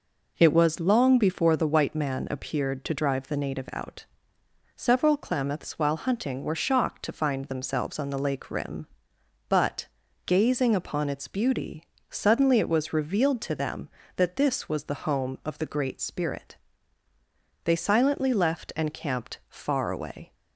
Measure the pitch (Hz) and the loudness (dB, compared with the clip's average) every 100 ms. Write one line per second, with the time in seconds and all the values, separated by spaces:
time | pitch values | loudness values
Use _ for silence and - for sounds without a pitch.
0 | _ _ _ _ 165 156 165 - 170 220 | _ _ _ _ 6 6 4 2 2 4
1 | 262 254 196 - 165 160 156 156 147 156 | 6 4 4 2 2 2 2 2 2 0
2 | 139 131 135 139 - 147 135 135 - 147 | -2 -2 -4 -6 -4 -2 -2 -4 -4 -2
3 | 151 135 - 143 139 135 131 - - - | 0 0 -2 -2 -2 -4 -6 -10 -10 -14
4 | - _ _ _ _ _ _ - - 254 | -20 _ _ _ _ _ _ -6 0 2
5 | 302 294 - 156 139 147 - - 147 156 | 4 0 -2 -2 -2 -4 -8 -2 0 0
6 | - 233 - 131 147 160 - 262 170 - | -2 -2 -4 -4 -4 -4 0 0 0 -4
7 | - - 151 135 135 131 127 127 90 - | -12 -4 -2 -2 -4 -6 -2 -2 -2 -4
8 | 139 139 139 135 - - - - 156 - | -4 -2 -2 -4 -6 -6 -6 -8 -10 -20
9 | _ _ _ _ _ 185 131 - - _ | _ _ _ _ _ 2 2 -4 -16 _
10 | _ _ - 180 233 254 247 208 - 147 | _ _ 0 4 4 2 2 2 0 -2
11 | 143 139 - 190 247 254 - 151 _ _ | -2 -4 -6 -2 0 -2 -4 -10 _ _
12 | _ - 202 226 277 247 165 160 151 156 | _ 0 2 4 4 4 4 0 0 -4
13 | 151 202 269 247 - 143 139 - - - | -2 0 2 0 -4 -4 -4 -4 -12 -16
14 | - - 180 - 285 - - 151 - 143 | -14 0 0 2 0 0 -4 -4 -4 -6
15 | - 139 131 135 151 - 151 147 135 - | -2 -2 -2 -6 -8 -6 -4 -2 -4 -6
16 | - - 170 - _ - _ _ _ _ | -8 -4 -4 -6 _ -20 _ _ _ _
17 | _ _ _ _ _ _ - 170 - 214 | _ _ _ _ _ _ -2 0 2 2
18 | 269 - 262 226 165 170 - - 156 - | 2 2 0 2 0 -2 -8 -4 -4 -4
19 | 147 127 - - _ - - 139 101 85 | -4 -4 -6 -16 _ -10 -4 -2 -2 -4
20 | 76 - 165 _ _ | -6 -10 -16 _ _